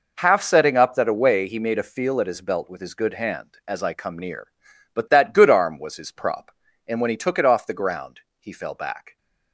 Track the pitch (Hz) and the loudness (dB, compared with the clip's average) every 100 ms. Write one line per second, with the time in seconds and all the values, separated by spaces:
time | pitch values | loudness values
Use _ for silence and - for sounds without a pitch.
0 | _ - 175 190 - 165 147 127 127 - | _ -2 2 2 4 4 4 4 2 2
1 | 113 107 131 101 95 113 113 107 - - | 0 2 2 2 0 -4 -2 -4 -4 -6
2 | 127 135 95 87 95 87 80 90 92 - | -4 -2 -4 -6 -4 -4 -6 -12 -14 -4
3 | 110 90 113 78 - _ - 92 92 82 | -4 -4 -6 -6 -12 _ -12 -6 -6 -6
4 | 98 85 90 78 - _ _ _ _ - | -10 -8 -10 -10 -14 _ _ _ _ -8
5 | - 143 139 196 196 104 82 76 76 - | 4 4 4 6 8 6 2 -6 -14 -14
6 | 78 - 92 - _ _ _ _ - 117 | -18 -8 -6 -6 _ _ _ _ -8 -4
7 | 120 113 180 180 139 113 - 92 95 82 | -2 -2 -2 2 2 2 0 -4 -4 -4
8 | 65 - _ _ 104 87 80 - 73 - | -10 -18 _ _ -20 -12 -12 -8 -10 -10
9 | - _ _ _ _ | -16 _ _ _ _